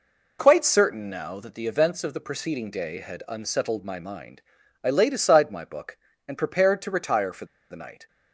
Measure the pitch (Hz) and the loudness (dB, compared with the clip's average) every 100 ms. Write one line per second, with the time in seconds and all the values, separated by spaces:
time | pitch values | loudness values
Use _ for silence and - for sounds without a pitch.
0 | _ _ _ - 277 349 - - 202 110 | _ _ _ 6 8 8 6 4 2 0
1 | 104 92 80 98 113 117 113 107 165 175 | -10 -8 -8 -10 -12 -6 -2 2 2 2
2 | 156 139 - 139 165 139 110 95 82 87 | -6 -6 -8 -6 -4 -4 -4 -6 -6 -8
3 | 90 87 - 113 104 139 120 110 95 92 | -10 -12 -10 -10 -4 -2 -2 -4 -4 -10
4 | 87 98 62 65 _ _ _ _ 127 143 | -10 -12 -14 -20 _ _ _ _ -2 2
5 | 254 277 - 160 147 98 80 73 - - | 2 2 6 6 6 -6 -10 -12 -12 -20
6 | _ _ - 139 151 180 190 196 196 185 | _ _ -16 -8 -4 2 2 2 -4 -6
7 | - 117 98 87 95 _ _ 87 65 - | 0 0 -2 -6 -16 _ _ -16 -16 -16
8 | - _ _ | -20 _ _